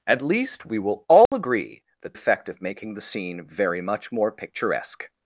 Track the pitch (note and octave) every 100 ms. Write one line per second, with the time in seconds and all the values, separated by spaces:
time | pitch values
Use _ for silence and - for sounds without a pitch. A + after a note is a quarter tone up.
0 | - B2 C#3 G#3+ C4 - - A2 G2 G2+
1 | - F3 A#3+ C4 B2+ A2+ A#1 - _ _
2 | - - - G2+ - - F#2 G2 A2 G#2
3 | - A2 F2+ F2 E2+ - F#2+ F2 F2+ G#2
4 | - A#2+ G#2+ - - - A2+ C#2 - -
5 | - _